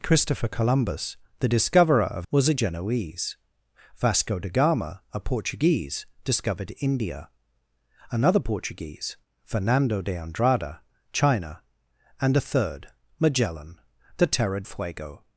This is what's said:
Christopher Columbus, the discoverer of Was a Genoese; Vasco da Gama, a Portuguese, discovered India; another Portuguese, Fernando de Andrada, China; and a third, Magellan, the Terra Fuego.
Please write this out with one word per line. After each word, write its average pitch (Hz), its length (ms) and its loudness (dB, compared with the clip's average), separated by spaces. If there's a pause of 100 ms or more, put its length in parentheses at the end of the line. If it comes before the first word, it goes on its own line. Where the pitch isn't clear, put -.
Christopher - 440 0
Columbus, 113 680 0 (220)
the 127 100 0
discoverer 123 580 4
of 90 240 -8
Was 139 160 4
a 156 60 2
Genoese; 92 840 -4 (600)
Vasco 117 420 0
da 87 100 -6
Gama, 110 540 0 (100)
a 104 80 -4
Portuguese, 107 880 -2 (180)
discovered 98 560 -4
India; 113 480 -2 (840)
another 147 300 4
Portuguese, 90 760 -6 (280)
Fernando 113 560 2
de 90 160 -4
Andrada, 85 640 0 (320)
China; 98 480 0 (600)
and 135 160 2
a 147 40 6
third, 82 500 -2 (280)
Magellan, 87 640 0 (360)
the 175 100 4
Terra 101 360 -2
Fuego. 82 600 -10 (120)